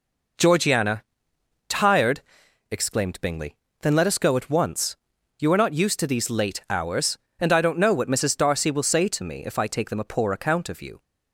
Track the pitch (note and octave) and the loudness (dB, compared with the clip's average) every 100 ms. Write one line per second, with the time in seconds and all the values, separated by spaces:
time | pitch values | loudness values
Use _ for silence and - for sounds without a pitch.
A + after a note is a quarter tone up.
0 | _ _ _ - E3+ F3 - B2 G#2 A2 | _ _ _ 2 4 6 4 2 2 -2
1 | _ _ _ _ _ _ _ - G3+ F#3+ | _ _ _ _ _ _ _ 2 4 4
2 | A#2 D3 _ _ _ _ _ G#2 - A2+ | 2 0 _ _ _ _ _ -6 -4 -2
3 | F#2+ - F#2 E2 D2 _ _ _ D3+ D3+ | -2 -4 -6 -6 -8 _ _ _ 0 2
4 | F3+ - E3 B2+ - D3+ A#2 - - - | 2 0 0 0 0 -2 0 -4 -8 -8
5 | _ _ _ _ D3+ F#3+ A3 C#3+ G3+ - | _ _ _ _ 0 2 2 0 -2 -2
6 | D3+ B2 - A2+ G#2 - _ G2 E2 G#2 | -2 -2 -2 -2 -2 -4 _ -4 -2 -4
7 | - - _ _ E3+ E3 E3 D#3 G#3+ E3 | -4 -6 _ _ 2 2 2 2 2 2
8 | B2+ C3+ D3 - D3 C#3+ D#3+ C#3+ C#3 D#3+ | 0 0 0 0 0 2 0 -2 0 0
9 | F#3+ - F2 C#2+ - - A2 - G#2+ G#2+ | 0 -4 -8 -8 -6 -4 -2 -4 -4 -6
10 | G#2+ - A2 F#2+ D#3 E3+ E3 E2+ C2+ G#1+ | -4 -2 -2 -2 -2 -2 -4 -12 -12 -16
11 | _ _ _ | _ _ _